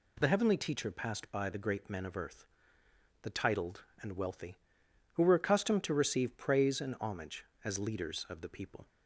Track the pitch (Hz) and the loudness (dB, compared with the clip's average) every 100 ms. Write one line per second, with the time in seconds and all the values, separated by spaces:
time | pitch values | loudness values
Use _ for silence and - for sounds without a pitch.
0 | _ - 143 196 233 190 - 143 110 - | _ 0 2 4 4 2 0 -4 -4 -4
1 | 117 107 - 104 98 101 101 101 - 95 | -4 -6 -6 -4 -4 -2 -2 -2 -4 -6
2 | 95 92 78 - - _ _ _ _ _ | -4 -6 -8 -12 -20 _ _ _ _ _
3 | _ _ 113 - 120 98 87 101 - _ | _ _ -8 0 2 2 -2 -8 -20 _
4 | 107 92 92 - 87 - _ _ _ _ | -8 -4 -4 -4 -12 -12 _ _ _ _
5 | _ - 175 175 - 202 - 208 - 147 | _ 2 6 6 6 2 4 0 2 2
6 | 139 131 123 - - 135 139 131 135 123 | 2 2 0 -2 2 4 4 2 -6 -4
7 | 110 90 73 - - _ 110 95 104 110 | -6 -6 -10 -14 -16 _ -6 -4 -4 -4
8 | 82 - - 85 85 - 95 - - _ | -4 -6 -10 -10 -10 -10 -12 -12 -18 _